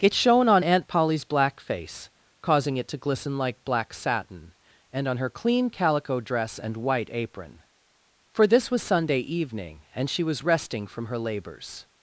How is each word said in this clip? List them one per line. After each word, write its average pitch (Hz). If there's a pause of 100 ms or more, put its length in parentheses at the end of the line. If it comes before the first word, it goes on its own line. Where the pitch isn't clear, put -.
It 202
shone 247
on 190
Aunt 175
Polly's 160
black 139
face, - (320)
causing 143
it 123
to 143
glisten 139
like 127
black 117
satin, 92 (400)
and 135
on 127
her 127
clean 247
calico 147
dress 113
and 110
white 120
apron; 98 (720)
for 220
this 233
was 247
Sunday 160
evening, 110 (120)
and 131
she -
was 147
resting 139
from 117
her 117
labors. 101 (160)